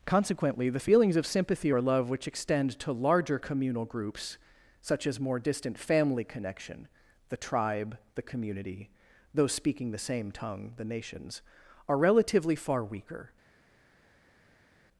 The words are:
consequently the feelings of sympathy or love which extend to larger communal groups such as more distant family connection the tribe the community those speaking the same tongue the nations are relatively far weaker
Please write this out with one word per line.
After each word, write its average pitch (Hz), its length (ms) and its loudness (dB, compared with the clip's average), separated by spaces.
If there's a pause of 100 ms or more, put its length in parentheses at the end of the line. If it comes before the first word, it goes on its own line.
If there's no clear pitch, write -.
consequently 151 640 2
the 127 100 -2
feelings 196 400 6
of 160 100 2
sympathy 175 440 0
or 123 120 4
love 131 280 2
which 131 180 -4
extend 139 520 -2
to 147 140 -4
larger 139 460 2
communal 131 480 -2
groups 107 520 -6 (440)
such - 260 -2
as 127 120 -2
more 131 200 0
distant 131 400 -2
family 147 440 2
connection - 640 -10 (420)
the 131 80 -6
tribe 107 600 -2 (180)
the 123 80 -4
community 98 680 -6 (420)
those 143 200 4
speaking 123 380 -2
the 104 80 -6
same 113 320 -4
tongue 104 460 -8
the 113 80 -8
nations - 560 -8 (480)
are 143 80 4
relatively 180 580 6
far 131 280 0
weaker 107 480 -10 (1700)